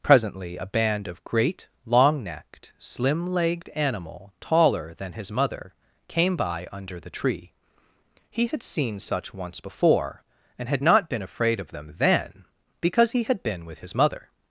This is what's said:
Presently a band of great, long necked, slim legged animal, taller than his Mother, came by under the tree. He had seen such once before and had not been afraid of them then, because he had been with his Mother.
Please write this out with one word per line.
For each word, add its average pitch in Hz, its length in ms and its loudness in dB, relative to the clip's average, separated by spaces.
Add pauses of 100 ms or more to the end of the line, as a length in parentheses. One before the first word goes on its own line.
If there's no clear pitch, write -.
Presently 95 540 4
a - 80 -6
band 104 420 -2
of 90 160 -12
great, 120 440 -2 (180)
long 131 380 4
necked, - 560 -14
slim 160 520 -2
legged 170 380 -2
animal, 107 680 -6
taller 110 540 2
than 92 200 -8
his 101 180 -8
Mother, 127 420 -4 (340)
came 180 280 0
by 87 360 -4
under 92 280 -10
the 85 100 -14
tree. 95 420 -2 (760)
He 233 180 0
had 240 160 -4
seen 113 360 -2
such - 340 -2
once 90 260 -6
before 98 680 0 (340)
and 120 120 -6
had 135 140 -2
not 175 280 2
been 110 120 -2
afraid 113 380 -2
of 90 100 -10
them 76 280 -12
then, 139 480 0 (360)
because 226 320 4
he 240 100 2
had 226 200 -2
been 90 220 -4
with 82 140 -10
his - 160 -8
Mother. 139 340 0 (220)